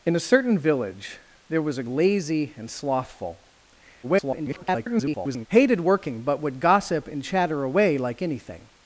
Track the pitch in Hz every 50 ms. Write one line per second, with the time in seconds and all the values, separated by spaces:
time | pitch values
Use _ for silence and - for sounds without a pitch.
0 | _ 170 170 170 - - 247 269 254 247 220 170 139 156 151 131 113 95 90 98
1 | 101 - - - - - - _ _ _ 156 160 151 151 135 131 123 117 127 143
2 | 170 190 208 202 160 147 160 156 147 - - - 113 113 - - - 139 131 131
3 | 127 - - - 101 87 85 - _ _ _ _ _ _ _ _ - - - -
4 | - 123 170 196 - 135 127 - 156 127 143 - - - 185 233 110 240 240 220
5 | 131 151 147 - 90 139 127 123 113 _ - 233 277 240 247 175 165 170 196 190
6 | - 151 120 110 120 147 143 131 151 147 127 131 165 170 190 202 - - 175 151
7 | - - - 143 123 - 190 185 180 165 156 143 139 131 135 196 214 185 147 135
8 | 127 123 120 - 185 170 147 117 - - 90 80 - - _ _ _